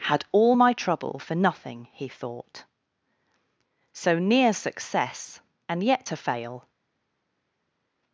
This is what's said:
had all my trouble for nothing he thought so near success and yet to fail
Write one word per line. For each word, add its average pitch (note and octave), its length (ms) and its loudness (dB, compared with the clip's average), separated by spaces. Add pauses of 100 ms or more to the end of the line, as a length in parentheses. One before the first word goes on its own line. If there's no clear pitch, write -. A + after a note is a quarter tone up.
had D3 260 0
all A#3 240 6
my B3 180 6
trouble D3+ 480 -4
for D3+ 180 -6
nothing B2+ 560 -2
he - 160 -12
thought - 580 -12 (1300)
so E3+ 260 0
near A3+ 340 4
success - 880 -6 (260)
and E3+ 160 -4
yet B3+ 220 0
to D#3+ 140 -8
fail B2 480 -6 (1500)